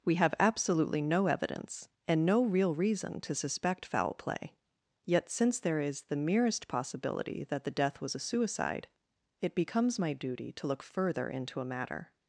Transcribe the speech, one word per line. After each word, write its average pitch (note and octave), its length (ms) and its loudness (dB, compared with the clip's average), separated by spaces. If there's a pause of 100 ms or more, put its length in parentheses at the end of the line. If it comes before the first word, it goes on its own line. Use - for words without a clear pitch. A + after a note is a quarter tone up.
We E3 120 4
have D#3+ 240 6
absolutely F3+ 600 4
no E3 260 2
evidence, - 600 -4 (180)
and D#3+ 180 4
no G#3+ 180 4
real F#3 300 4
reason F#3+ 480 -2
to - 140 -4
suspect - 500 -2
foul F2+ 280 0
play, - 420 -8 (500)
yet F3 240 2
since A#3 300 0
there D#3+ 200 0
is C#3+ 240 -2
the - 120 -4
merest G3 520 2
possibility - 840 -4
that C#3+ 140 -2
the C#3+ 80 -4
death C#3 300 0
was C#3 140 -6
a C#3+ 40 -8
suicide, F#3+ 680 -2 (540)
it F3+ 140 -2
becomes A#3 440 0
my E3 160 0
duty B2+ 400 -6
to - 140 -6
look C3+ 140 -2
further E3 460 -2
into C3 320 -6
a B2+ 60 -4
matter. B2+ 460 -8 (160)